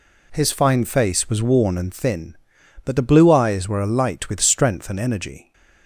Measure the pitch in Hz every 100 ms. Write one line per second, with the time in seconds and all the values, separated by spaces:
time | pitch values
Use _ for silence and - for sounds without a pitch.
0 | _ _ _ - 143 - 139 127 110 139
1 | 104 87 - 107 117 127 104 90 90 -
2 | 135 92 85 - _ _ _ - - 135
3 | 131 151 170 151 113 98 92 101 101 120
4 | 127 82 - 101 - - 107 90 - 98
5 | 123 104 76 67 _ _ _ _